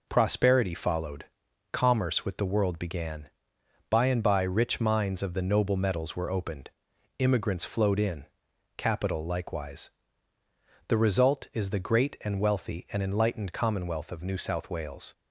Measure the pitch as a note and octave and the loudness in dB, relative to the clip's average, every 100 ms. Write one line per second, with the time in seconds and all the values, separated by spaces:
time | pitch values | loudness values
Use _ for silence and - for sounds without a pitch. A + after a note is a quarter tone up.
0 | _ - A2 - B2 C3 G2 E2 F#2 E2 | _ 2 2 4 4 6 2 -2 -2 -2
1 | D#2 C#2+ - _ _ _ _ - B2+ A#2+ | -4 -8 -14 _ _ _ _ 0 2 2
2 | F2 - - - F#2+ G#2 F#2+ E2 F2 F2 | 0 -2 -4 -2 0 2 0 -2 -4 -4
3 | E2 D#2 D2+ _ _ _ _ _ _ A2+ | -4 -8 -12 _ _ _ _ _ _ 2
4 | C3 B2 G#2 G2 F#2+ F#2+ A#2+ - A2 A2 | 2 2 4 2 2 0 0 0 2 2
5 | G2+ F#2+ F#2+ F2+ F#2 G#2 G2+ F#2+ F#2+ E2+ | 0 -2 -2 -2 2 2 2 0 0 -2
6 | D#2+ - F2+ F#2+ - D2 C#2 _ _ _ | -4 -4 -2 -2 -4 -10 -12 _ _ _
7 | _ - B2+ B2+ G#2 F2+ - - G#2+ G2 | _ -2 2 2 0 -2 -2 2 2 4
8 | G#2 D#2 C#2 _ _ _ _ - - G#2+ | 0 -2 -12 _ _ _ _ -4 -2 -2
9 | G2+ E2 E2 F2 - D#2+ D2 C#2+ - _ | -2 -2 -2 -4 -4 -8 -8 -10 -10 _
10 | _ _ _ _ _ _ _ _ - A2+ | _ _ _ _ _ _ _ _ 0 4
11 | A2 G2 B2+ D3 - A#2 G2 G2 F#2 A2+ | 4 6 4 2 -4 -4 -2 -2 2 2
12 | C#3 - G#2+ G2 G#2 G2+ - E2+ - G2+ | 2 -4 -4 0 0 0 -4 -10 -6 -4
13 | G2 G2+ A2+ A2+ G2 - A#2 G#2 F2 D#2+ | -2 0 0 0 -6 -2 0 0 -2 -4
14 | - E2 F2+ F#2+ - E2+ - E2+ D#2 C#2 | -6 -8 -4 -4 -2 -4 -4 -6 -6 -8
15 | - - _ | -10 -10 _